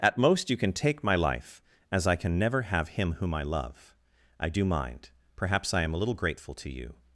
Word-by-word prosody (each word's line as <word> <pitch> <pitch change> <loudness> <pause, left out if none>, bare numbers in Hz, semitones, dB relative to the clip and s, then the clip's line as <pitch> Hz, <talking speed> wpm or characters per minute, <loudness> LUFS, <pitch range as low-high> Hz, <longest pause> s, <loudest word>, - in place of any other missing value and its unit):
"At - - +5
most 180 +9 +5
you 125 - +2
can 100 -4 +1
take 150 +10 +1
my 100 -3 +4
life. 70 -8 -1 0.3
As 95 0 +1
I 90 - +6
can 85 0 -1
never 125 +5 +2
have 85 -7 -1
him 85 +1 -1
whom 85 +1 -3
I 75 -2 -2
love 75 -4 -6 0.4
I 75 - -1
do 100 +4 +1
mind. 70 -10 -3 0.2
Perhaps 100 +1 0
I 95 -3 +3
am 80 0 -2
a - - -3
little 115 +6 0
grateful 85 -6 -4
to - - -10
you. 65 -2 -11
90 Hz, 225 wpm, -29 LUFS, 80-105 Hz, 0.4 s, I